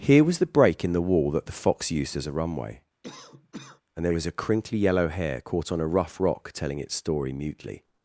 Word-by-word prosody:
Here 145 +2 +9
was 175 +2 +1
the 185 - +3
break 145 -4 +5
in 90 -2 0
the 85 - +2
wall 90 -5 +2
that - - -2
the - - -11
fox - - 0
used 70 -3 -3
as 70 - -5
a 75 - -6
runway; 80 +1 -5 1.2
and 85 - -3
there 85 - +2
was 85 0 -2
a 85 - -4
crinkly 110 0 -2
yellow 90 -4 +3
hair 75 -7 -4
caught - - -4
on 85 -3 -1
a 80 +2 -2
rough 90 -4 0
rock - - -1
telling 70 +1 -5
its 70 - -5
story 70 -5 -3
mutely. 75 +2 -9
85 Hz, 225 wpm, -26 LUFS, 75-95 Hz, 1.2 s, Here